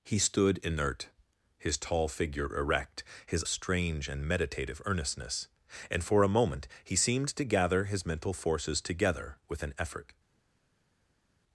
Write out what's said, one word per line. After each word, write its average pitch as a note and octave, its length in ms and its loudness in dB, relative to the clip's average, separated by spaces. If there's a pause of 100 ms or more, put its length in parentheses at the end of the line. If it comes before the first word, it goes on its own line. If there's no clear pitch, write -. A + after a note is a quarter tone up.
He G#2+ 160 0
stood G2 400 4
inert D2+ 500 -2 (520)
his D#2+ 160 -2
tall E2 300 0
figure C#2+ 500 -4
erect C#2+ 460 -2 (240)
his - 200 -2
strange E2 600 -2
and C#2+ 180 -4
meditative D#2 600 -2
earnestness, D2+ 640 -4 (420)
and F2+ 120 0
for G#2 200 6
a G2 60 6
moment G2 380 2 (160)
he F#2 140 -2
seemed C3 320 2
to - 160 -4
gather F#2 400 4
his G2 220 -2
mental E2 260 -2
forces D#2 480 0
together E2+ 580 -2 (100)
with - 140 -6
an D2 140 -6
effort. - 380 -8 (1400)